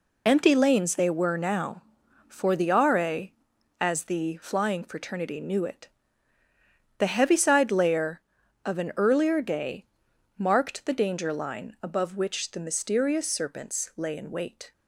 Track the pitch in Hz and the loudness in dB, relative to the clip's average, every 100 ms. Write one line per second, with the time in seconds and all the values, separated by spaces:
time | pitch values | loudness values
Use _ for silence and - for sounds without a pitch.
0 | _ _ 220 285 311 269 277 247 180 - | _ _ 4 6 6 6 6 4 2 0
1 | 180 160 175 170 175 202 147 - _ _ | 0 2 0 0 -2 -2 -4 -10 _ _
2 | _ _ _ - 190 180 170 190 294 208 | _ _ _ -4 0 2 2 4 4 2
3 | 165 160 190 _ _ _ _ _ 180 165 | 0 -4 -10 _ _ _ _ _ -2 -2
4 | - 175 160 165 - 196 214 180 165 160 | -4 -4 -4 -6 -4 -2 0 -4 -8 -12
5 | - 185 165 151 156 196 175 - - _ | -10 -8 -8 -8 -4 -2 -4 -8 -20 _
6 | _ _ _ _ _ _ _ _ _ _ | _ _ _ _ _ _ _ _ _ _
7 | 185 196 269 339 - 285 247 190 170 160 | -2 2 4 4 6 4 4 2 2 2
8 | 160 170 _ _ _ _ 202 175 175 - | -2 -8 _ _ _ _ -6 -4 -6 0
9 | 208 269 311 320 220 151 135 160 _ _ | 2 4 2 0 -2 -4 -6 -10 _ _
10 | _ _ _ - 185 214 269 - - 262 | _ _ _ -4 2 2 2 -6 -6 0
11 | 196 180 165 151 147 113 - - 175 185 | -2 0 -4 -4 -6 -8 -12 -12 -6 -2
12 | 180 196 190 - - 180 165 - - 220 | -2 -2 -4 -4 -8 -8 -6 -6 -2 0
13 | 269 311 311 - 247 - - - - - | 2 0 -2 -4 -6 -8 -8 -8 -8 -6
14 | 160 151 151 160 170 _ - _ | -8 -6 -8 -8 -8 _ -20 _